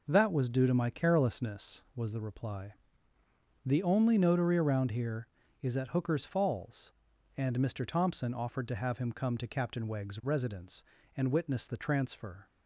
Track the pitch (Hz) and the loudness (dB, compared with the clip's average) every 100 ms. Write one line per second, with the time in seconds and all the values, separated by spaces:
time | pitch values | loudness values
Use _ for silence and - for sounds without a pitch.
0 | - 170 220 160 127 127 127 123 120 - | 4 4 4 2 2 4 4 4 2 0
1 | 170 170 123 - 117 101 - - _ 123 | 4 4 4 0 -6 -6 -12 -16 _ -6
2 | 113 110 107 - 110 98 101 - _ _ | -4 -4 -8 -8 -8 -8 -10 -16 _ _
3 | _ _ _ _ _ _ 127 143 190 202 | _ _ _ _ _ _ 0 0 4 4
4 | 226 220 175 175 175 175 151 131 127 113 | 6 6 6 6 4 4 4 2 2 0
5 | 117 113 - _ _ _ 131 127 131 175 | -4 -6 -10 _ _ _ -4 -2 -2 -2
6 | 170 147 - 190 196 104 87 - - _ | 0 -2 -2 0 0 -2 -8 -18 -20 _
7 | _ _ _ - 135 123 131 - 120 170 | _ _ _ -4 -2 0 -2 -2 -2 0
8 | 185 - 120 123 120 - 117 95 127 117 | 0 0 -4 -4 -4 -4 -4 -4 -4 -2
9 | 120 - 131 120 120 - 120 123 110 107 | -4 -2 -4 -4 -4 -4 -4 -4 -6 -6
10 | 101 101 123 147 123 98 90 - _ _ | -6 -6 -2 -2 -2 -6 -12 -16 _ _
11 | _ - 131 147 156 127 - 117 - 143 | _ -4 0 0 0 -4 -4 -6 -2 0
12 | 131 - 104 92 - _ | -2 -6 -14 -14 -20 _